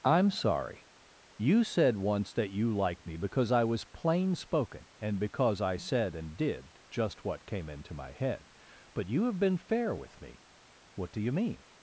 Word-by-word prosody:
I'm 180 +5 +7
sorry. 195 - -1 0.5
You 175 - +6
said 160 - +4
once 100 0 0
that 115 -4 0
you 105 +3 0
liked 90 -3 0
me 80 -1 -8
because 115 +7 0
I 120 -1 +6
was 115 -1 0
plain 180 +3 +1
spoken - - -2
and 105 -2 -2
because 105 0 +1
I 95 -1 +1
said 85 - 0
and 80 -1 -9
did - - -3
just - - -3
what - - -4
came 85 -6 -6
into 75 +3 -12
my 70 -4 -10
head, - - -3 0.4
but - - -3
you 135 - +2
have 240 -7 0
been 190 -2 +4
fair 225 +5 0
with - - -11
me." - - -17 0.5
"What 90 - -6
do 110 - -5
you 115 +3 0
mean?" 205 - -1
110 Hz, 190 wpm, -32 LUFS, -, 0.5 s, I'm